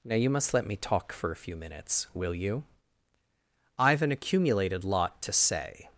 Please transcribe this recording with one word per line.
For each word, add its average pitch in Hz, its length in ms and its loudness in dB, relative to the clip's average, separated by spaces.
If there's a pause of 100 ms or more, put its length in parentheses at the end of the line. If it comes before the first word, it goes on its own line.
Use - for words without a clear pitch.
Now 113 120 -2
you 120 160 4
must 139 220 2
let 123 120 2
me 104 100 -4
talk - 380 -2
for - 180 -4
a 82 100 -10
few 87 140 -10
minutes, 80 580 -4
will 87 200 -2
you? 98 300 -4 (1120)
I've 143 240 4
an 143 120 2
accumulated 101 720 2
lot 92 380 0
to 101 100 -4
say! - 540 0 (100)